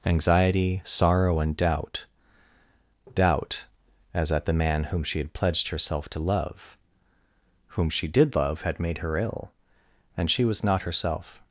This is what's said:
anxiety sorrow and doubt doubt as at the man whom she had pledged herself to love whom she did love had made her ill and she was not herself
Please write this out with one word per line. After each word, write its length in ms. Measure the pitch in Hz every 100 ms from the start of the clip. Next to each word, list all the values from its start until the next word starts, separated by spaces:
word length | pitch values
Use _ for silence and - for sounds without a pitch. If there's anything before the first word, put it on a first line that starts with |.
anxiety 760 | 95 85 90 85 92 95 92 92
sorrow 560 | - - 85 90 92 82
and 160 | 78
doubt 500 | 76 87 78 - - - _ _ _ _ _ _ _ _ _ -
doubt 520 | - 92 73 - - - _ _ _ _
as 180 | 87 80
at 140 | 78
the 80 | -
man 320 | 80 80 78
whom 180 | 78 87
she 160 | 78 80
had 140 | 73
pledged 360 | - 92 82 -
herself 400 | 78 - 78 -
to 100 | 82
love 580 | 82 98 90 - - - _ _ _ _ _ _ _ _ _
whom 200 | - 82
she 180 | - 80
did 280 | 123 151
love 260 | - 69 78
had 180 | 92 82
made 200 | 85 82
her 180 | 82 80
ill 340 | 110 - - _ _ _ _ _ _ -
and 120 | 85
she 140 | -
was 200 | 120 104
not 180 | 104 95
herself 580 | - - 87 78 - - _